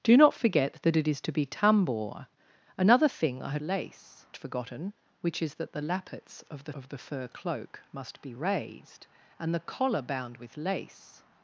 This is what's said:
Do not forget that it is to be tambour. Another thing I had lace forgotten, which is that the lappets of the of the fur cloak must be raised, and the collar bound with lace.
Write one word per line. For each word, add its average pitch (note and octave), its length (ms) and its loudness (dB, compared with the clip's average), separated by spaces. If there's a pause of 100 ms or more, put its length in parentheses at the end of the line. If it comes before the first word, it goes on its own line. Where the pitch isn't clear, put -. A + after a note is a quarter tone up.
Do A#3 140 8
not D4 160 8
forget D3+ 480 0
that D#3+ 140 4
it D3+ 120 4
is D3+ 140 0
to - 100 -4
be C#3+ 140 0
tambour. C#3 800 0 (500)
Another A#3+ 320 6
thing C3 360 -2
I C#3 80 -6
had D3 100 -4
lace - 760 -8
forgotten, B2+ 560 -8 (280)
which E3+ 220 -2
is D3+ 120 -4
that - 180 -8
the D3+ 100 -6
lappets - 680 -8
of C#3 140 -12
the C#3+ 100 -10
of C3 140 -12
the C3 100 -10
fur C3 300 -8
cloak - 540 -8 (100)
must - 300 -14
be B2+ 120 -12
raised, C3 760 -8 (320)
and E3 160 -2
the E3 60 -4
collar A#3+ 400 -2
bound B2 360 -8
with B2 200 -16
lace. - 680 -8 (200)